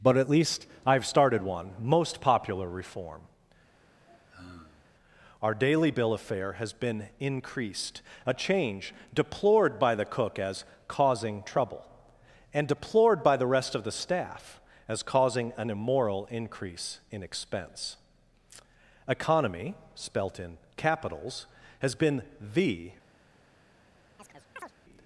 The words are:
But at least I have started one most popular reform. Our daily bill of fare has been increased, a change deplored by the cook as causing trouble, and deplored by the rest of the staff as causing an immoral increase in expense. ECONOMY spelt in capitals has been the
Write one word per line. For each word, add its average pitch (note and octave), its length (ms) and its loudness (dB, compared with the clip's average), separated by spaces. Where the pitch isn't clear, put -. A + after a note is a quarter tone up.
But B2 160 6
at C3+ 120 2
least D3+ 360 2
I C3 80 6
have C3 120 2
started B2+ 380 4
one F#2 360 -6
most D3+ 420 2
popular G2+ 480 2
reform. F2 520 -10
Our G#2+ 140 0
daily D3 360 4
bill A#2 240 2
of G2+ 80 -2
fare G2 320 -4
has G#2 200 -8
been G#2+ 360 -4
increased, C3 840 -6
a B2+ 80 0
change B2+ 580 -2
deplored E3+ 640 4
by A#2+ 160 4
the G#2 100 0
cook - 340 -4
as G2 260 -6
causing A2+ 560 0
trouble, A#2 420 -4
and D3 140 0
deplored G#3+ 560 4
by C#3 140 6
the B2+ 100 2
rest C3 280 0
of A2 100 -2
the A2 80 -4
staff - 680 -8
as A2 160 -6
causing B2+ 540 2
an A2+ 140 -4
immoral G#2+ 560 0
increase G#2 720 -10
in G2+ 120 -10
expense. - 720 -10
ECONOMY C3 680 0
spelt - 440 -6
in E2+ 200 -14
capitals B2 760 -4
has C3 160 -2
been C#3+ 300 0
the G#2 520 -2